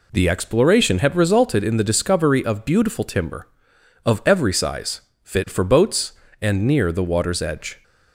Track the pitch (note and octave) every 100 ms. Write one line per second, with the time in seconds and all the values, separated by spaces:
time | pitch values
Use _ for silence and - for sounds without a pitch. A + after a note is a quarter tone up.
0 | _ E2+ F2 F2+ - A2+ C#3 A3+ - F#2
1 | - F3 E3+ G#3+ B3 G#2+ G2 A2+ G#2 G#2+
2 | - F#3+ D#3 C3+ - G#2 A#2+ F#3 A3+ -
3 | G#2+ G2+ D#2+ - - _ _ _ _ _
4 | - G#2+ - G3 A#2 F2 D2 C2+ G#1+ -
5 | _ _ - F#2+ F#2 - F#2 C3+ A3 -
6 | - _ _ _ G#2 G2 A2+ D3 F2 E2+
7 | F2+ E2+ E2+ F2+ D#2+ D#2 - - _ _
8 | _